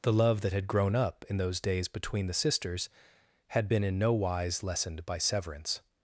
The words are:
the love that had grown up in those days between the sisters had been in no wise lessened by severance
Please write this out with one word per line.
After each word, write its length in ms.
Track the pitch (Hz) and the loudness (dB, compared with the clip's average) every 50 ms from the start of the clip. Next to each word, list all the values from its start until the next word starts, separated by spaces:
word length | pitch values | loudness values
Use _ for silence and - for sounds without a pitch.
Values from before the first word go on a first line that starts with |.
| - | 4
the 100 | 120 110 | 4 4
love 280 | 110 113 117 113 104 | 6 6 6 4 2
that 120 | 98 98 92 | 0 0 0
had 140 | 98 95 | 0 -2
grown 280 | 98 104 104 98 98 101 | 2 2 2 4 4 4
up 300 | 127 127 90 - _ - - | 2 2 0 -2 _ -8 -4
in 80 | 101 | -2
those 220 | 98 92 92 90 - | 0 0 0 -2 -2
days 280 | - 101 92 92 90 | 0 0 0 0 -2
between 400 | - - 104 - - - 104 95 | -4 -6 -8 -6 -4 -2 -2 -2
the 60 | 90 90 | -2 -2
sisters 560 | - - 156 - - - 92 87 90 - - _ - - - _ _ _ _ _ _ _ _ | 0 0 0 0 0 -4 -4 -6 -6 -6 -8 _ -20 -20 -20 _ _ _ _ _ _ _ _
had 200 | - 117 107 95 | -2 -2 0 2
been 160 | 110 107 101 | 2 2 2
in 140 | 98 92 95 | 2 2 2
no 160 | 107 117 117 | 2 2 2
wise 500 | 110 98 90 90 90 90 90 87 - - | 2 2 0 0 0 -2 -2 -4 -4 -4
lessened 400 | 95 85 - - 87 82 80 82 | -4 -4 -4 -4 -6 -6 -8 -6
by 140 | - 90 90 | -6 -6 -2
severance 640 | - - 104 101 90 85 73 73 80 - - - _ _ _ _ | -2 -2 -2 -2 -4 -6 -12 -10 -6 -6 -6 -6 _ _ _ _